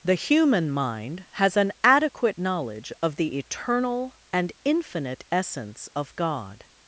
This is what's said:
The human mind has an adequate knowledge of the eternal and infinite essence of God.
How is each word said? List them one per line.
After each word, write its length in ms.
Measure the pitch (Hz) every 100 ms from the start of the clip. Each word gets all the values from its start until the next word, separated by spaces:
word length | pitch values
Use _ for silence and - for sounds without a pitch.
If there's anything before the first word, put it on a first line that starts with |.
The 120 | 170
human 560 | 185 - 302 311 208 160
mind 540 | 139 131 110 113 180 185
has 220 | - 196
an 160 | 208 196 -
adequate 560 | 233 277 302 - 226 -
knowledge 560 | 185 180 123 107 110 -
of 140 | 165 147
the 200 | 156 139
eternal 760 | - - - 240 247 247 254 - _
and 220 | 180 175 -
infinite 640 | 285 320 - 165 135 127 -
essence 600 | 180 185 - 107 104 -
of 220 | 147 143
God. 500 | - 165 139 98 104 - _